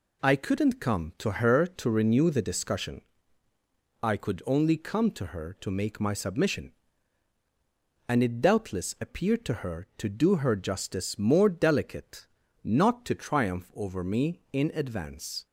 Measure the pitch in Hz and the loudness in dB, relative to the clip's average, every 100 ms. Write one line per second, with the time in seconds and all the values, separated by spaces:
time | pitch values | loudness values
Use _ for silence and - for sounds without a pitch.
0 | _ _ 135 139 - 269 294 - 131 98 | _ _ 2 2 2 2 2 2 0 0
1 | 82 - 113 98 117 131 180 - 123 110 | -2 -4 -4 0 4 4 2 -2 0 4
2 | 110 120 170 139 95 - - 101 - 69 | 4 4 4 2 -2 -6 -4 -4 -4 -10
3 | _ _ _ _ _ _ _ _ _ _ | _ _ _ _ _ _ _ _ _ _
4 | 113 101 - 98 - 139 156 160 - 208 | -2 -2 -2 -6 -2 2 2 0 -2 0
5 | 226 - 92 85 78 101 - 95 107 - | 0 -2 -8 -8 -10 -8 -4 -2 -4 -2
6 | 104 104 101 101 196 - 67 _ _ _ | -4 -2 -4 -2 -2 -2 -10 _ _ _
7 | _ _ _ _ _ _ _ _ _ _ | _ _ _ _ _ _ _ _ _ _
8 | - 120 123 117 165 220 - 95 - - | 0 2 2 2 4 4 0 -8 -8 -10
9 | - - 185 233 - 117 92 82 95 - | -12 -4 -2 0 -2 -6 -4 -8 -12 -8
10 | 110 104 160 190 135 104 101 95 - 95 | -6 2 2 4 2 0 -2 -6 -4 -6
11 | - - 101 160 208 170 160 139 - - | -6 -2 4 4 4 4 2 2 -2 -12
12 | - - _ _ _ _ - 117 214 240 | -14 -20 _ _ _ _ 0 4 4 2
13 | - - - 147 104 90 - - 101 92 | -4 -6 -2 -2 0 -4 -8 -8 -6 -4
14 | 90 110 151 175 _ 135 151 156 135 110 | -2 0 -2 -4 _ -2 -2 -2 -6 -6
15 | 76 67 - - - | -8 -12 -12 -12 -12